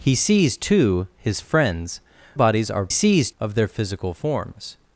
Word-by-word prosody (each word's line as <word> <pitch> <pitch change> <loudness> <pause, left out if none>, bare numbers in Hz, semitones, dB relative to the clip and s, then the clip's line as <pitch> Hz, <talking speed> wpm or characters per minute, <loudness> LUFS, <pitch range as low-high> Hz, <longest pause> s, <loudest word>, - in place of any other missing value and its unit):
He 135 -2 +2
sees, 195 - +3
too, 100 - +2
his 105 -4 -3
friends, 90 - -1 0.3
bodies 110 -2 +2
are 100 -2 -4
sees 200 -9 +3
of 105 -1 -6
their 110 -2 +2
physical 95 -3 -6
forms. 145 - -7
110 Hz, 145 wpm, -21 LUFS, 95-150 Hz, 0.3 s, sees